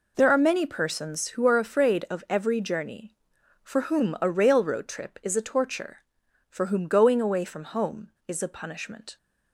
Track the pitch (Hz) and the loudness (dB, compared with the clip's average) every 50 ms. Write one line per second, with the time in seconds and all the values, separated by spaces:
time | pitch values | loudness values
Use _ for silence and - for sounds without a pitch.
0 | _ _ _ - 262 262 277 277 285 320 349 359 330 285 - - 165 156 - - | _ _ _ 2 4 6 6 6 4 4 4 2 -2 -4 -2 -4 -4 -4 -4 -8
1 | 156 156 151 147 - - - - 240 247 233 233 220 - - 277 285 247 202 175 | -8 -8 -6 -8 -8 -8 -4 2 4 4 4 4 0 0 0 2 4 4 2 0
2 | - _ 185 170 - - 185 202 196 226 233 226 196 - 175 165 151 135 117 - | -2 _ -8 -10 -4 -2 -2 0 0 0 -2 -2 -2 -2 -4 -4 -4 -8 -12 -16
3 | 226 - _ _ _ _ _ _ _ _ _ _ _ - - 269 262 - 320 311 | -18 -20 _ _ _ _ _ _ _ _ _ _ _ -2 -2 -2 0 0 0 0
4 | 247 170 156 - 170 185 170 185 202 254 277 254 196 156 120 113 - - - - | 0 0 -2 -2 -2 -2 2 4 4 6 6 4 2 0 -4 -4 -6 -10 -12 -12
5 | - - _ - - 190 185 220 220 - - 262 262 254 - - - - - - | -12 -14 _ -12 -8 -4 -4 -4 -6 -2 -2 -2 -2 -2 -6 -12 -12 -14 -16 -20
6 | _ _ _ _ _ _ _ _ _ _ _ - 185 185 208 190 175 160 - 202 | _ _ _ _ _ _ _ _ _ _ _ -6 -2 -2 -2 -4 -2 2 4 6
7 | 214 247 247 240 226 208 196 180 175 - - 156 151 - - - - - - - | 6 6 6 2 0 0 -2 -2 -4 -6 -10 -16 -16 -8 -4 -4 -4 -4 -4 -10
8 | - - _ _ _ - 175 - - 180 - - - 165 160 165 - - - - | -16 -18 _ _ _ -10 -6 -6 -6 -8 -8 -12 -14 -12 -12 -12 -12 -14 -14 -18
9 | _ - - _ _ _ _ _ _ _ | _ -20 -20 _ _ _ _ _ _ _